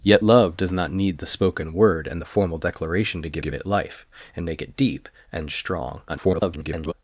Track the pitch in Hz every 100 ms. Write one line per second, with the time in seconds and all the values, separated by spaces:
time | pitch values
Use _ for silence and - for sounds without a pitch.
0 | 98 104 107 120 98 82 90 90 82 95
1 | 98 80 - - 95 - 80 82 107 80
2 | 76 82 - 104 92 80 87 - 80 90
3 | 107 85 80 78 78 - 95 101 - -
4 | _ - - - 85 78 - - 135 67
5 | - _ _ 87 76 - - 90 65 71
6 | - 80 - 90 95 78 71 80 80 -